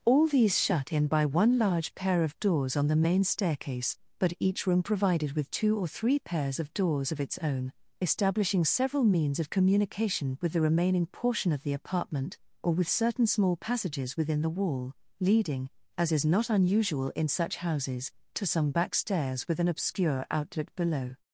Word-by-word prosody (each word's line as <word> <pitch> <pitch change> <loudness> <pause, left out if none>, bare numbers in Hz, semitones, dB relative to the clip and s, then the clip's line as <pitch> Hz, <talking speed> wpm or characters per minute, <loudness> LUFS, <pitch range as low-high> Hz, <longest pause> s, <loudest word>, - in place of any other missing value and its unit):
All 270 +7 +6
these 250 - +4
shut 145 -1 +1
in 150 -1 +2
by 150 0 +2
one 210 - +3
large 180 -7 0
pair 185 -3 +1
of 155 -1 -4
doors 150 -11 +1
on 145 0 +2
the 155 - +2
main 170 +5 +3
staircase, 140 - -1 0.2
but 180 -2 +1
each 190 +1 -1
room 180 -1 +3
provided 180 -7 0
with 150 -2 -3
two 215 0 +1
or 190 -4 -2
three 235 - 0
pairs 150 - -3
of 155 -1 -5
doors 155 -8 0
of 150 - -5
its 140 - -3
own, 130 -5 -3 0.3
establishing 195 0 +1
several 265 - +2
means 165 -8 +2
of 155 -1 -3
communication 190 -7 +1
with 170 -1 -2
the 165 - +2
remaining 170 +3 +2
portion 230 -1 -1
of 140 -2 -3
the 145 - -1
apartment, 145 -2 -4 0.2
or 170 - +1
with 170 0 0
certain 235 0 +2
small 195 -5 +2
passages 170 - -3
within 155 -2 0
the 160 +2 -2
wall, 135 -9 -3 0.3
leading, 185 -10 +1 0.3
as 170 -2 +1
is 155 -2 +2
not 190 +10 +2
unusual 190 - +2
in 155 - -2
such 170 +3 -1
houses, 140 -6 -3 0.2
to 200 - -3
some 160 -4 +1
back 170 +5 -1
stairs 140 - -1
with 165 - 0
an 175 - +2
obscure 160 -4 -1
outlet 155 0 -4
below. 145 -8 -2
170 Hz, 185 wpm, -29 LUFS, 145-195 Hz, 0.3 s, All